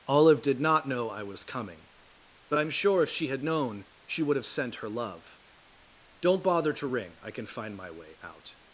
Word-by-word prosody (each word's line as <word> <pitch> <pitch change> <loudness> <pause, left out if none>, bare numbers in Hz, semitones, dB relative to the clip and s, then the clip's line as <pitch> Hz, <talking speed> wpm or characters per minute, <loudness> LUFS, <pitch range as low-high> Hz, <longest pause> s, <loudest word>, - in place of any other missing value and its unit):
"Olive 150 +2 +7
did 140 -3 +1
not 155 0 +3
know 120 -4 -3
I 100 - -9
was 100 -2 -7
coming, - - -10 0.6
but 150 - +2
I'm 150 +1 +1
sure 180 +5 +4
if - - -1
she 160 - 0
had 135 +1 -4
known 135 -11 -2 0.2
she 165 - -2
would 145 -2 +2
have 125 - -3
sent 120 +1 -1
her 110 - -8
love. 105 -6 -9 0.8
Don't 185 +1 +3
bother 170 -5 +2
to 145 - -4
ring. 120 -11 -4
I 110 - -10
can 115 -1 -10
find 110 -3 -9
my 95 -1 -13
way 80 -1 -18
out." - - -14
135 Hz, 205 wpm, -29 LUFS, 110-155 Hz, 0.8 s, Olive